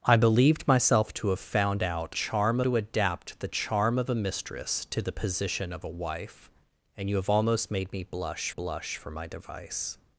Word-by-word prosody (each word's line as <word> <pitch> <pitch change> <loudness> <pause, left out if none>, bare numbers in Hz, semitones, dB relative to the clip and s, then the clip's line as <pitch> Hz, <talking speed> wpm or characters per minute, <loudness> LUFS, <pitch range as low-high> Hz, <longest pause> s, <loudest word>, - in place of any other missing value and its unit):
I 120 - +8
believed 120 +7 +6
myself 125 -5 +5
to 105 - -1
have 95 0 0
found 100 -1 0
out 85 -2 -3
charm 110 +3 +1
to 125 -1 +2
adapt 105 -5 -1
the - - -4
charm 110 +3 +1
of 125 - -1
a 125 - +1
mistress 100 -4 -3
to - - -1
the - - -4
position 95 0 -2
of 90 - -9
a - - -6
wife, 85 +1 -8 0.5
and 100 0 -4
you 100 - 0
have 95 +1 -3
almost 110 +2 +3
made 95 -2 -3
me 95 -2 -6
blush 90 -1 -4
blush - - -5
for - - -12
my 80 +2 -8
device. - - -6
105 Hz, 190 wpm, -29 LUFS, 95-115 Hz, 0.5 s, I